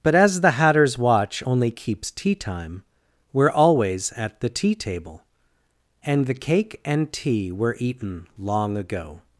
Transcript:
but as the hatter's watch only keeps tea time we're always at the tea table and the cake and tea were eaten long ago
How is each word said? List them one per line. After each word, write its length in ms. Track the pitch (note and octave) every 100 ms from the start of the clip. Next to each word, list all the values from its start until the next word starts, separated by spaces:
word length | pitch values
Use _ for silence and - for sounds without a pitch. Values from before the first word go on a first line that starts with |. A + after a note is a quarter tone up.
but 120 | D#3+
as 260 | E3 G3+ F3+
the 100 | F3
hatter's 460 | B2+ D#3 D3+ C#3+ A#2+
watch 460 | A#2+ A2 G2+ -
only 260 | C3 B2+ A#2+
keeps 400 | A#2 - G#2 -
tea 240 | - G3
time 480 | G3+ - F2 E2 F2+ _ _ _ _ _
we're 180 | C3+ C#3+
always 600 | - D#3+ D3 G2+ F#2 -
at 280 | - A2 _
the 80 | A#2+
tea 260 | - G3+
table 500 | G#3+ - F2 D#2+ D#2 _ _ _ _ _ _ _ _
and 240 | - C#3+ C3
the 80 |
cake 460 | B2+ - F3 G#3+ -
and 280 | - D3 D3+
tea 400 | - D3 A2 F#2
were 240 | F#2 A#2 -
eaten 480 | B2 B2+ G2+ F2 F2 -
long 380 | G2 G#2 G#2 G#2
ago 460 | F#2 F#2 D#2 D#2+ _